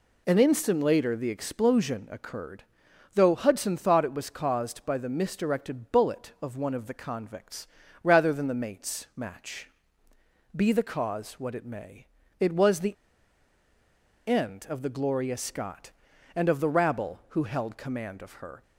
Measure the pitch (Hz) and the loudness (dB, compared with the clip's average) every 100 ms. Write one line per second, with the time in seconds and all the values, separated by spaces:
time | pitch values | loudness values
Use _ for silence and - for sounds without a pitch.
0 | _ _ - 180 285 311 - 165 147 160 | _ _ 2 6 6 6 2 2 4 4
1 | 127 113 123 104 - - 226 247 143 113 | 2 -2 -2 -4 -8 0 4 4 0 -6
2 | - 107 - 113 80 98 _ _ _ _ | -8 -14 -10 -10 -10 -14 _ _ _ _
3 | _ - 185 165 269 277 208 175 196 165 | _ 6 6 6 4 4 -2 -2 4 4
4 | 151 135 - - 147 123 120 - - 135 | 2 -4 -10 -4 -2 -2 -4 -8 -6 -4
5 | 123 139 185 - 160 139 - 131 120 240 | -2 -4 -4 -4 -4 -4 -4 -10 0 2
6 | 185 101 - _ 143 127 139 131 113 127 | 2 -2 -14 _ -10 -6 -4 -4 -8 -12
7 | - 117 107 101 _ - - _ - - | -10 -10 -10 -14 _ -16 -16 _ -20 -4
8 | 170 165 160 143 139 123 117 95 - - | 6 6 6 0 -2 -4 -6 -8 -10 -10
9 | - - 110 90 - - - _ _ _ | -12 -10 -10 -10 -16 -16 -16 _ _ _
10 | _ _ _ _ _ 156 208 226 - 156 | _ _ _ _ _ 0 2 2 0 -4
11 | 113 104 107 - 127 117 117 107 - 101 | -4 -4 -10 -10 -8 -8 -10 -12 -14 -20
12 | _ _ _ _ 185 170 202 170 202 - | _ _ _ _ 0 4 4 4 -2 -6
13 | _ _ _ _ _ _ _ _ _ _ | _ _ _ _ _ _ _ _ _ _
14 | _ _ - 240 113 98 - 143 135 127 | _ _ 0 0 0 -8 -10 -6 -6 -2
15 | 139 135 131 123 - - 101 82 - _ | -2 0 -2 -4 -6 -6 -8 -10 -20 _
16 | _ _ _ 170 170 143 156 160 170 123 | _ _ _ -2 0 2 2 4 2 0
17 | 95 92 _ 160 127 135 113 107 143 123 | -4 -8 _ -4 -2 -4 -6 -8 -8 -6
18 | 110 95 95 - 85 - _ | -8 -12 -16 -16 -16 -16 _